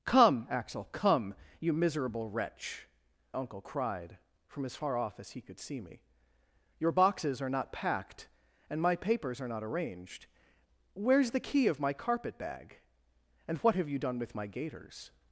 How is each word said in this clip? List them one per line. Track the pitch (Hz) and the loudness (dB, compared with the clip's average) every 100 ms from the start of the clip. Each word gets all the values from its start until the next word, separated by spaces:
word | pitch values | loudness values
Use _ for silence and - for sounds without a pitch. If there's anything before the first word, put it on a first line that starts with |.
"Come, | - 262 226 123 113 | 6 8 8 8 0
Axel, | 127 - 120 - | -4 -4 -10 -8
come, | - 208 151 101 - - - | 0 4 4 2 -10 -20 -4
you | 165 | 0
miserable | 156 170 147 127 113 113 | 2 2 0 -2 -4 -4
wretch," | 110 98 - - - - _ _ _ _ | -4 -4 -6 -12 -12 -16 _ _ _ _
uncle | - 127 101 | -6 -6 -10
cried | - 143 123 95 85 95 _ _ _ | -8 -4 -2 -4 -8 -16 _ _ _
from | - 131 | -6 -6
as | - | -4
far | 151 123 | -2 -2
off | 110 - | -2 -6
as | 101 | -14
he | 123 | -14
could | - - | -14 -16
see | - 139 | -10 -10
me. | 90 87 _ _ _ _ _ _ _ _ | -10 -16 _ _ _ _ _ _ _ _
"Your | 160 | 2
boxes | 156 190 202 151 120 | 6 4 4 -2 -2
are | 131 | -2
not | 135 - | -2 -4
packed, | - 190 110 - - - _ _ _ _ | -4 -2 -2 -4 -16 -20 _ _ _ _
and | 156 | 0
my | 175 175 | 2 2
papers | 190 233 135 123 | 0 0 -2 -6
are | 127 | -4
not | 110 | -4
arranged; | 110 160 147 90 90 - - _ _ _ _ _ _ | -4 -4 -4 -8 -12 -16 -20 _ _ _ _ _ _
where's | - 220 269 240 | -2 4 6 6
the | 254 | 0
key | - 285 240 | 0 4 4
of | 151 | 2
my | 139 | -2
carpet | 143 - 240 123 - | 0 -2 -2 -2 -6
bag? | 85 65 69 - _ _ _ _ _ _ - | -8 -6 -12 -20 _ _ _ _ _ _ -6
and | 165 | 2
what | 226 190 | 2 2
have | 151 | -2
you | 139 | -2
done | 135 123 | -2 -2
with | 120 107 | -4 -6
my | 104 | -6
gaiters?" | 107 151 104 - - - _ _ | -6 -8 -8 -14 -18 -18 _ _